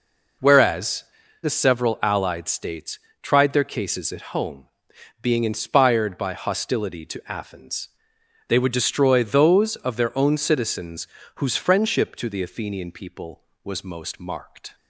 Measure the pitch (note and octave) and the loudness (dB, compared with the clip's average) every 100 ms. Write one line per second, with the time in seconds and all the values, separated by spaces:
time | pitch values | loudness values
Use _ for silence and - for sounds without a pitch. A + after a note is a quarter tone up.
0 | _ _ _ _ C3+ C#3+ G#2+ E2+ G#2 - | _ _ _ _ 6 6 6 0 -6 -8
1 | _ _ _ _ D#3 - C3+ A#2+ A#2+ A2 | _ _ _ _ -6 0 2 2 0 0
2 | G#2+ G#2 F#2 E2+ E2 - F#2 E2 - - | 0 0 0 -4 -6 -8 -8 -8 -12 -18
3 | _ _ - C#3+ C#3+ C#3+ C#3 - F#2+ - | _ _ 2 4 4 2 0 -4 -4 -6
4 | D#2+ F2 - D#3+ F#2 C#2 _ _ _ _ | -8 -10 -8 -6 -6 -8 _ _ _ _
5 | - _ A#2+ A#2 A2+ G#2+ - C#3+ C3 A#2 | -20 _ 0 0 0 -4 2 4 4 4
6 | G#2+ F2+ F#2+ F2+ - F#2+ - A#2+ G#2 E2 | -2 -4 -6 -4 -6 -6 -4 -4 -2 -6
7 | D2+ - - F#2 - - C2 - - _ | -10 -14 -10 -10 -10 -20 -12 -12 -12 _
8 | _ _ _ _ _ B2 B2+ A#2+ - - | _ _ _ _ _ 2 2 0 -2 2
9 | C3+ B2+ A2 C#3 D#3+ F#3 G#3+ - C#3 A2+ | 4 4 4 4 6 4 2 -2 -6 -2
10 | A#2 C3 C#3+ D3 - C#3+ A2+ - E2+ E2+ | -2 2 0 0 0 0 0 -6 -8 -10
11 | - - - - C3+ - - F#3+ A3 - | -14 -18 -20 -4 -4 -2 2 2 4 0
12 | A2 - A#2 G2 F2+ - G#2 G2 F2 - | -2 -4 -6 -4 -6 -6 -6 -6 -8 -10
13 | F2+ - E2+ D2+ _ _ G2 F#2+ F#2 E2+ | -14 -10 -12 -12 _ _ -10 -8 -8 -10
14 | D#2 - F2+ D#2+ - - - _ | -10 -10 -8 -8 -10 -20 -20 _